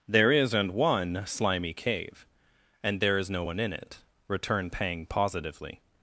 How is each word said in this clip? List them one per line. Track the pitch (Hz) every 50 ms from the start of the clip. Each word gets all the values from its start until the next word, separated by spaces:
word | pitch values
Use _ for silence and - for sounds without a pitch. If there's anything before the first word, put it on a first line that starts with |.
| _
"There | - 104 110 107 120
is | 147 147 139 120 113
and | 104 101 92
one | 92 107 147 170 135 101 90 87 87 92 95
Slimy | - - - 113 98 92 90 87 82 80
Cave, | - - 123 110 87 82 - - - - _ _ _ _ _ _ _ _ _ _ _ -
and | 104 101 95
there | 104 101 98
is | 98 95 85
no | 95 90
one | 87 85 85 98
in | 117 107 82
it," | - - - - - - _ _ _ _
return | - 101 92 - - 113 101 92 87
Pang | - - 104 90 87 82 80
positively. | - - 101 101 98 90 87 76 78 76 - 78 73 73 - _ _ _ _